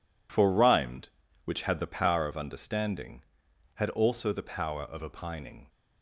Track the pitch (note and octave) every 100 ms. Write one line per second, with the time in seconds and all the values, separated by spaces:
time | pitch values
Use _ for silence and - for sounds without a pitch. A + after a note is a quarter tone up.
0 | _ _ _ - G2 F#2 B2 F#2+ B1 B1+
1 | - _ _ _ - E2+ - E2 E2 -
2 | F#2 E2+ D2+ D2 D2 - - G#2+ G#2+ E2
3 | A1+ B1 _ _ _ _ _ - G#2 -
4 | A2+ B2 G#2+ G2 - - D#2+ D2 C#2+ D2+
5 | D#2 - E2+ E2 B1+ - - _ _ _